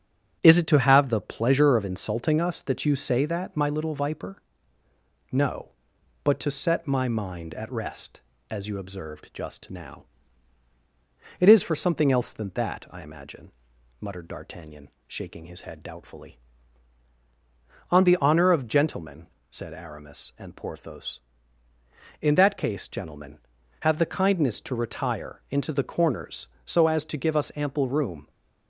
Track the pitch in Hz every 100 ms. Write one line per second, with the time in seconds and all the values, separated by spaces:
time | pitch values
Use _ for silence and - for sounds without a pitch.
0 | _ _ _ _ 160 165 165 147 139 135
1 | 139 110 - - 117 135 147 120 95 92
2 | - 117 139 156 175 - - 127 147 139
3 | - 123 147 170 185 151 147 151 156 139
4 | 143 156 185 196 _ _ _ _ _ _
5 | _ _ _ 131 139 - - _ _ _
6 | _ _ - 139 147 - - 165 - 135
7 | 127 110 98 90 82 - 110 120 104 -
8 | - - _ _ _ 107 101 98 92 95
9 | 78 76 - - 82 - - 92 71 76
10 | - _ _ _ _ _ _ _ _ _
11 | _ _ - - 185 220 - 160 180 165
12 | 143 127 - - 101 107 110 - - 90
13 | 78 78 - - - _ _ _ _ _
14 | 101 92 82 82 78 87 78 73 71 _
15 | _ - 90 85 80 87 - 80 80 85
16 | - 76 76 - _ _ _ _ _ _
17 | _ _ _ _ _ _ _ - _ 175
18 | 180 175 139 160 180 165 117 143 156 98
19 | 78 71 85 _ _ - 87 80 82 76
20 | 73 73 - _ 95 - 95 80 - 76
21 | - - _ _ _ _ _ _ _ _
22 | - - 151 151 196 - 131 101 - -
23 | 85 76 71 76 _ _ _ _ 156 156
24 | 165 - 190 185 135 - - 120 117 -
25 | 131 107 76 - _ 143 131 139 127 -
26 | 165 98 80 - - _ - 175 160 160
27 | - 143 160 151 - - 147 147 131 139
28 | 120 80 - _ _ _